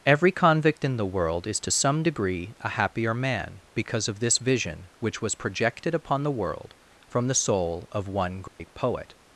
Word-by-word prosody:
Every 145 +6 +7
convict 155 -4 +4
in 135 -4 0
the 105 - -1
world 85 -2 -2
is 105 -3 -1
to - - -6
some 140 - +4
degree 95 - -2
a - - -3
happier 115 -1 0
man 125 -4 -3
because 115 -1 -1
of 105 -3 -6
this 120 0 +5
vision 120 -7 -1
which 110 -2 -4
was 110 -5 0
projected 115 - -1
upon 140 -4 -1
the 145 - 0
world 120 -7 -5 0.3
from 120 0 -1
the 135 - 0
soul 90 -6 +1
of 105 -2 -4
one 95 -1 -3
great 85 -3 -17
poet. - - -4
115 Hz, 185 wpm, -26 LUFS, 95-135 Hz, 0.3 s, Every